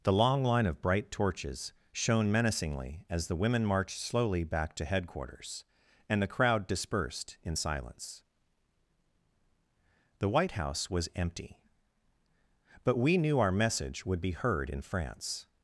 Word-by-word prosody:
The 100 - +4
long 130 +7 +5
line 120 -2 +4
of 75 -6 -2
bright 95 +3 +1
torches 95 -5 -3 0.2
shone 110 -2 +3
menacingly 85 - 0
as 85 0 -3
the 90 - -2
women 115 +5 +2
marched 95 -2 0
slowly 110 -8 0
back 80 -1 -3
to 85 - -4
headquarters, 90 -2 -5 0.5
and 105 -2 +3
the - - 0
crowd 115 -5 +3
dispersed - - -3
in 80 - -5
silence. 70 -6 -5 2.0
The 100 - +1
White 165 - +3
House 70 +4 -3
was 90 -1 -1
empty. 85 -2 -6 1.3
But 125 -1 +4
we 155 +10 +5
knew 150 -5 +3
our 100 -5 +5
message 100 -10 0
would 95 -2 -1
be 95 - -1
heard 80 - -1
in 70 - -6
France. - - -5
95 Hz, 140 wpm, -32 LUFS, 85-115 Hz, 2.0 s, long